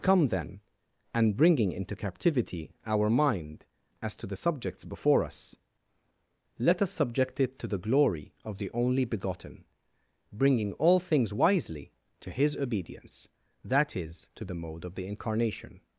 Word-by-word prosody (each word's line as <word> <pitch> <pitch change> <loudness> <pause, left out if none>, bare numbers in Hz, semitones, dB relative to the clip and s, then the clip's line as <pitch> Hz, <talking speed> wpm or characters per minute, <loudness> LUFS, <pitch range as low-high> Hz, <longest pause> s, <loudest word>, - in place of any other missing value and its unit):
Come 185 -6 +5
then, 95 - -4 0.5
and 110 -3 +3
bringing 145 - +5
into 95 +3 -6
captivity 100 - -2 0.2
our 105 -1 +2
mind 105 - +1 0.3
as - - -3
to - - -9
the 95 -1 -4
subjects 145 - -2
before - - +2
us, - - -1 1.0
let 175 - +3
us 200 -1 +3
subject 130 -3 +1
it 130 0 0
to - - -5
the 100 - -2
glory 110 - +1
of 105 -3 -7
the 100 -2 -4
Only 125 +2 +2
Begotten, 110 -5 -6 0.7
bringing 110 -3 +2
all 175 +4 +5
things 150 - +1
wisely 105 - +1 0.3
to - - -10
His 145 +3 +1
obedience, 115 -11 -3 0.3
that 140 +3 +2
is, 85 -2 -4
to - - -8
the 95 -3 -7
mode 80 -1 -8
of 90 0 -8
the 95 -1 -6
Incarnation. 110 +2 -3
115 Hz, 150 wpm, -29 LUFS, 95-140 Hz, 1.0 s, Come